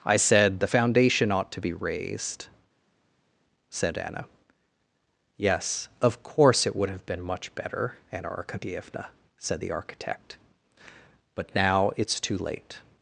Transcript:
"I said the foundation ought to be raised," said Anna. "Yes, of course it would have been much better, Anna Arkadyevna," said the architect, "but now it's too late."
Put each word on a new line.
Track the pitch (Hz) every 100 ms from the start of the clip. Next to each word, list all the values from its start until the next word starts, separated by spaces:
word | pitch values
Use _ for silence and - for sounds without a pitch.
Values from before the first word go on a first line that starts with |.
"I | 107 107
said | - 104 104 95
the | 98
foundation | 123 120 120 127 - 110
ought | 98 -
to | -
be | 90
raised," | 82 87 82 92 101 - - - _ _ _ _ _ _ _ _ _ _ _ _
said | - 87 82
Anna. | 87 - - _ _ _ _ _ _ _ _ _ _ -
"Yes, | 101 87 - - - _
of | 123 -
course | - - 139 117
it | 107
would | - 98
have | 92
been | - 90
much | 90 92 -
better, | - - - 123 - _
Anna | - -
Arkadyevna," | - - - 92 90 - - - _ _ _
said | - 80
the | 92
architect, | 80 - - - - _ - _ _ _ _ - - - _ _
"but | - 85
now | 95 95 95 98 -
it's | 107 -
too | - 98
late." | 82 80 _ - - _